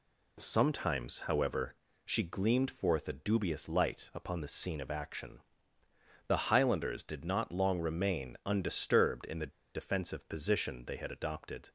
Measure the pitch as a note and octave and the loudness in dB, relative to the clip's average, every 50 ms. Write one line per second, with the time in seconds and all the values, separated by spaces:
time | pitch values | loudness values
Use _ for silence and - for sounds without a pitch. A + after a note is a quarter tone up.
0 | _ _ _ _ _ _ _ - - - - A2+ B2+ D3+ D3 - - F#2 C#2+ C2+ | _ _ _ _ _ _ _ -2 0 2 4 4 4 4 2 0 -2 -2 -2 -2
1 | B1 - - - - - E2 D2 C#2+ C#2 - C2 C2 C2 - _ _ _ _ _ | -2 -4 -6 -6 -2 0 2 2 2 0 0 -2 -4 -4 -10 _ _ _ _ _
2 | _ - - - F#2+ E2+ - G2 F#2+ A2 A#2+ B2+ C3+ C3 - - - F2 E2 D2+ | _ -2 -2 -2 -2 -2 -2 0 2 2 4 2 2 0 -2 0 2 2 2 2
3 | - - C#2+ C#2 _ G2+ A2 A2 G#2 F2 D#2 D2+ - - D#2+ F2+ E2+ C2+ - - | 0 -4 -8 -4 _ 2 2 2 2 0 -2 -2 -4 0 2 2 2 2 0 -6
4 | - - _ - _ - F2+ F2 D2+ C#2+ - - - F2+ E2 D2 C2+ - D2 D2+ | -12 -12 _ -10 _ -4 -2 -2 -2 -2 0 0 0 0 -2 -4 -4 -4 -4 -4
5 | D2 - - - - A1+ A1+ - _ _ _ _ _ _ _ _ _ _ _ _ | -4 -6 -8 -10 -10 -10 -14 -18 _ _ _ _ _ _ _ _ _ _ _ _
6 | _ - - - _ - F#2+ F2+ - - A2 B2 C3+ B2+ G#2 E2+ - B1 A#1 A#1+ | _ -20 -20 -20 _ 0 0 2 4 4 6 6 6 6 2 2 0 -2 -4 -4
7 | - - D#2 C#2+ C#2+ F2 F#2+ G#2+ A2+ - - F#2 F#2+ F#2+ F#2 F2 E2 D#2+ E2 E2+ | -6 -8 -8 -6 -2 -2 0 -2 -2 -2 -2 0 2 2 2 2 0 0 0 0
8 | F#2+ G2+ F2+ D2 C2 B1+ A1+ - _ F#2+ G#2 G2+ F2 - - - - - A#2+ A2+ | 0 0 0 -2 -4 -8 -12 -8 _ 0 0 0 0 0 -2 -2 0 4 4 4
9 | F#2 C#2+ B1+ B1 - - E2 D#2+ D#2 C#2+ _ _ _ _ _ - - - G2 F#2+ | 6 4 0 -4 -6 -6 -4 -4 -4 -6 _ _ _ _ _ -8 -4 -2 -2 -2
10 | F2+ - E2 D2+ _ _ - D#2 D2+ G2 G#2 G2 - - C2 B1 A#1+ - C#2 C2+ | -2 -2 -6 -8 _ _ -8 -4 0 2 2 2 0 -4 -6 -8 -8 -8 -8 -6
11 | D2 C#2+ D2 - - D#2 D#2 D2+ - - - B1+ - - | -6 -8 -6 -4 -4 -4 -4 -6 -6 -10 -10 -10 -10 -14